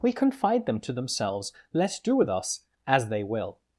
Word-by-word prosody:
We 245 - +4
confide 255 -2 +2
them 110 - 0
to 135 - -5
themselves; 100 -6 -2 0.2
let 190 +3 +1
do 245 +4 +3
with 260 - +5
us 95 0 -2 0.2
as 135 -4 +4
they 105 -1 -2
will. 110 +1 -4
135 Hz, 190 wpm, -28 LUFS, -, 0.2 s, with